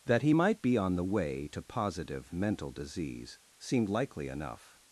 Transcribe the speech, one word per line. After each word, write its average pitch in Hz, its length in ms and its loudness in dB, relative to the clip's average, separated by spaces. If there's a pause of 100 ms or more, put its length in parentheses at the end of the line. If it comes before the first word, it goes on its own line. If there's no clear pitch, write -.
That 117 180 4
he 151 100 6
might 180 320 4
be 123 160 4
on 92 180 2
the 90 80 0
way 76 440 0
to - 120 -8
positive 80 720 -6
mental 90 380 -2
disease 67 720 -8 (180)
seemed 113 320 0
likely 101 380 -2
enough. 67 500 -8 (140)